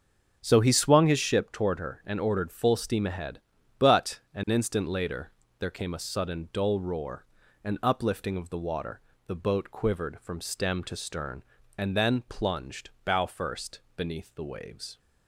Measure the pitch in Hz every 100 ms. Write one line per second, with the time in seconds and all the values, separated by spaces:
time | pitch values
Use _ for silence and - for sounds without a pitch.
0 | _ _ _ _ - 117 120 123 - 147
1 | 160 143 - 110 - - 104 85 76 -
2 | - 101 107 101 85 - 117 117 - 110
3 | 101 92 71 - _ _ _ _ 135 110
4 | - - _ 101 101 117 113 110 85 92
5 | 90 64 76 _ _ _ 92 - 92 85
6 | - 104 90 85 82 101 101 101 90 85
7 | 69 - _ _ _ _ 104 101 127 127
8 | 113 95 101 95 87 87 85 78 58 -
9 | _ _ - 87 104 98 - - 113 87
10 | 80 - - 85 - - 95 92 87 87
11 | - 85 71 65 - _ _ - 98 98
12 | 110 123 - - 104 82 67 - - _
13 | - 92 90 - 82 62 - - _ -
14 | 85 80 - - 73 57 50 - - -
15 | _ _